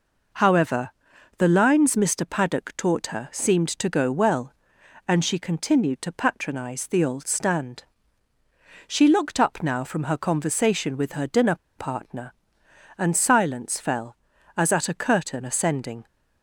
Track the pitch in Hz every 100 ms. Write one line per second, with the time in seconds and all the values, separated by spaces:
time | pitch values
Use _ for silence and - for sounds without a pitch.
0 | _ _ _ - 202 180 156 123 127 _
1 | _ _ _ _ 175 175 233 302 294 214
2 | 196 - 170 - 185 135 - - 185 160
3 | - 110 127 - - 180 165 - 151 147
4 | 127 139 220 139 123 _ _ _ _ -
5 | - 175 - 185 - 165 - 302 160 131
6 | - - 262 - - 139 123 127 - 185
7 | 151 131 - - 202 175 127 120 _ _
8 | _ _ _ _ _ _ _ - - -
9 | 294 330 294 - 240 - 156 123 131 165
10 | 131 151 - 156 151 - 226 196 151 135
11 | 139 147 139 233 240 170 _ _ - 127
12 | - 127 123 _ _ _ _ _ - -
13 | 175 170 - 247 170 123 113 - - 123
14 | 120 - _ _ _ - 165 180 - 175
15 | - 214 - 123 123 - 175 139 120 117
16 | - _ _ _